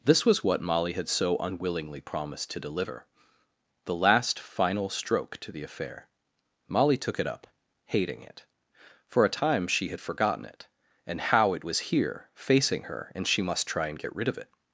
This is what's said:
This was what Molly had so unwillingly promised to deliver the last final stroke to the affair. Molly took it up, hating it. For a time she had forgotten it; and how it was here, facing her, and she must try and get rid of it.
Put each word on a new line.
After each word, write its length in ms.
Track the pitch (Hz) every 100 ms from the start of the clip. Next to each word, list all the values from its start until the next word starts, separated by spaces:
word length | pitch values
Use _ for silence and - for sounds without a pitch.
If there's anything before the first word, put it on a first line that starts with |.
This 220 | - 160
was 180 | 240 202
what 200 | 98 87
Molly 300 | 87 85 87
had 140 | 90 80
so 300 | - 90 87
unwillingly 640 | 92 90 90 85 76 71
promised 480 | - 80 73 71 -
to 80 | 85
deliver 460 | 73 80 92 58 - _ _ _ _ _ _ _
the 80 | -
last 460 | 85 95 113 123 -
final 500 | - - 92 101 95
stroke 480 | - - 107 64 -
to 140 | -
the 120 | 78
affair. 440 | 73 - 67 53 - _ _ _ _ _ _
Molly 300 | 95 143 135
took 220 | - -
it 80 | 73
up, 200 | 58 - _ _ _ _
hating 360 | 110 85 58
it. 220 | - - _ _ _ _ - - _
For 160 | 123
a 60 | 104
time 380 | - 156 123 90
she 200 | - 85
had 140 | 95
forgotten 420 | - - 107 64
it; 240 | 53 - - _ _ _ -
and 160 | 87
how 320 | - 117 107
it 100 | 87
was 240 | 82 82 -
here, 400 | 160 78 - -
facing 500 | - - 135 - -
her, 260 | - 62 - -
and 100 | 92
she 160 | -
must 240 | 90 85 -
try 220 | - 78
and 100 | 76
get 160 | -
rid 140 | - 110
of 100 | -
it. 120 | - _ _